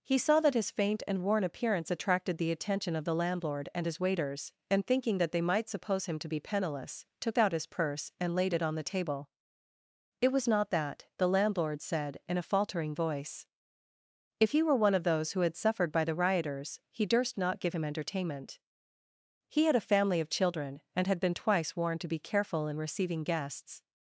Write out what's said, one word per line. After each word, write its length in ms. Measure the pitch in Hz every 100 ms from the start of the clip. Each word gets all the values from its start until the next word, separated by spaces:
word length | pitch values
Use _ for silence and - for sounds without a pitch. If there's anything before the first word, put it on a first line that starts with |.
He 140 | - 262
saw 220 | - 311
that 160 | 302
his 160 | 240 214
faint 320 | - 202 214 -
and 140 | 190
worn 220 | 185 214
appearance 480 | 185 - 233 185 165
attracted 460 | 175 - 185 - 165
the 140 | 165
attention 440 | 165 - 196 -
of 100 | 160
the 100 | 156
landlord 540 | 165 175 180 160 143 143
and 100 | 180
his 160 | 165 160
waiters; 540 | 185 190 139 139 - _ _
and 160 | 196 -
thinking 320 | 262 240 190
that 140 | 170
they 100 | 170
might 260 | 170 196 226
suppose 380 | 185 - 190 -
him 120 | 156
to 80 | 151
be 120 | 151
penniless, 640 | - 202 180 143 151 - - _
took 160 | 233 233
out 160 | 208
his 140 | 165 -
purse, 440 | - 156 147 - _
and 180 | 175 175
laid 180 | 185
it 80 | 170
on 140 | 160 156
the 80 |
table. 460 | - 190 165 139 139 _ _ _ _ _ _ _ _ _
It 100 | 262
was 160 | 269 240
not 220 | 208 208
that, 360 | 165 147 - - -
the 100 | 180
landlord 540 | 190 214 185 156 151
said, 360 | - 160 147 139 -
in 120 | 180
a 40 |
faltering 520 | - 196 202 175 156
voice. 520 | 151 165 143 147 - - _ _ _ _ _ _ _ _ _
If 120 | 220
he 100 | 302
were 140 | 320 254
one 180 | 214
of 100 | 190
those 300 | 170 160 160
who 80 | 185
had 140 | 170 -
suffered 360 | 214 220 170
by 140 | 165 160
the 100 | 160
rioters, 640 | 180 190 156 139 143 - _
he 140 | -
durst 320 | 196 233 247 -
not 240 | 180 -
give 140 | 175
him 120 | 165
entertainment. 760 | 156 147 147 196 180 143 135 - _ _ _ _ _ _ _ _ _
He 160 | 294
had 120 | 320 247
a 160 | -
family 280 | 202 202 175
of 100 | 156
children, 520 | - 185 170 139 143 _
and 140 | - 185
had 120 | 180
been 140 | 180
twice 420 | 175 - 190 160 -
warned 260 | 170 165
to 60 | 151
be 120 | 160
careful 480 | - 202 208 160 151
in 100 | 151
receiving 460 | 156 - 180 165
guests. 580 | 156 165 143 - - - _ _